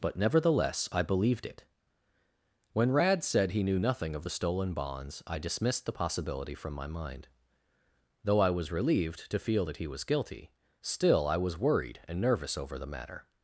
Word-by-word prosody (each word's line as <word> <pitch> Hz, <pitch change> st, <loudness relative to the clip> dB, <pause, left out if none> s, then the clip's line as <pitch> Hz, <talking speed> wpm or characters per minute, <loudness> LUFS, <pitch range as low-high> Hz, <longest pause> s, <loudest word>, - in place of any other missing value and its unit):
But -, -, -2 dB
nevertheless 155 Hz, -, +3 dB
I -, -, +2 dB
believed 105 Hz, +5 st, +1 dB
it. -, -, -11 dB, 1.1 s
When 115 Hz, +3 st, +3 dB
Rad 175 Hz, +5 st, +4 dB
said 95 Hz, -9 st, +3 dB
he 105 Hz, -1 st, 0 dB
knew 95 Hz, -1 st, +2 dB
nothing 90 Hz, -7 st, 0 dB
of 75 Hz, -, -7 dB
the 90 Hz, -, -6 dB
stolen 90 Hz, +2 st, -1 dB
bonds 70 Hz, -2 st, -7 dB
I -, -, -4 dB
dismissed -, -, -1 dB
the -, -, -2 dB
possibility 70 Hz, +1 st, -4 dB
from 80 Hz, -2 st, -8 dB
my 70 Hz, 0 st, -7 dB
mind. 80 Hz, -4 st, -9 dB, 0.9 s
Though 105 Hz, 0 st, +4 dB
I 95 Hz, -2 st, +6 dB
was 85 Hz, -3 st, -2 dB
relieved 80 Hz, 0 st, 0 dB
to -, -, 0 dB
feel 110 Hz, -4 st, +1 dB
that 75 Hz, -, -7 dB
he 80 Hz, -, -5 dB
was 65 Hz, -2 st, -6 dB
guilty, -, -, -3 dB, 0.3 s
still 75 Hz, -, +3 dB
I 80 Hz, -, +2 dB
was 90 Hz, -2 st, -2 dB
worried -, -, +1 dB
and 85 Hz, +2 st, -5 dB
nervous 125 Hz, -3 st, +1 dB
over 70 Hz, -, -7 dB
the -, -, -8 dB
matter. 70 Hz, -3 st, -10 dB
90 Hz, 185 wpm, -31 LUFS, 75-105 Hz, 1.1 s, I